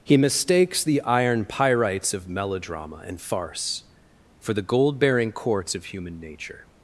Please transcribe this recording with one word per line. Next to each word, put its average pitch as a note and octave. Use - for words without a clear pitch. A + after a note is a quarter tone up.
He C#3+
mistakes F3+
the C#3+
iron A#2+
pyrites A#2
of F#2
melodrama F2
and F#2
farce -
for -
the G2+
gold C3
bearing B2
quartz G2+
of F2
human F2
nature. -